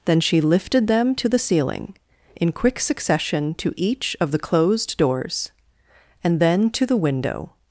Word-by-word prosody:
Then 165 -2 +4
she 165 0 +3
lifted 185 +9 +2
them 235 +3 +2
to 240 - -1
the 250 - +2
ceiling, 195 - -1 0.4
in 170 0 0
quick 245 +9 -1
succession 155 - -1
to - - -4
each 225 +9 -2
of 170 -5 -1
the 155 - 0
closed 185 +9 +1
doors, 130 -6 -1 0.7
and 170 -2 +1
then 175 +6 +3
to 260 +3 0
the 255 -1 +1
window. 140 - -3
175 Hz, 165 wpm, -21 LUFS, 160-230 Hz, 0.7 s, Then